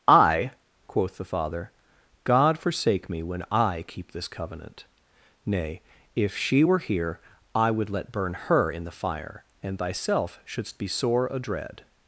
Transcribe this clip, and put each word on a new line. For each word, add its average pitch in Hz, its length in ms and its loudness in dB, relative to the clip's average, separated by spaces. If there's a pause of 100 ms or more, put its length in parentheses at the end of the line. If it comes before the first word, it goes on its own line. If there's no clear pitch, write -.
"I!" 113 440 6 (360)
quoth 95 300 -2
the - 80 -6
father, 85 460 -4 (520)
"God 143 340 4
forsake 117 520 -2
me 82 140 -6
when 90 280 -6
I 101 360 0
keep - 240 -14
this 87 160 -8
covenant! - 580 -12 (600)
Nay, 85 360 -2 (340)
if 104 200 0
she - 280 2
were 180 180 4
here, 85 420 -4 (340)
I 113 160 2
would 110 200 -2
let 95 220 -6
burn 92 220 -2
her 117 360 2
in 85 140 -8
the 85 60 -8
fire, 78 540 -6 (180)
and 98 160 -6
thyself 95 680 -4
shouldst - 340 -10
be 101 80 -6
sore 123 400 0
adread." - 580 -6 (240)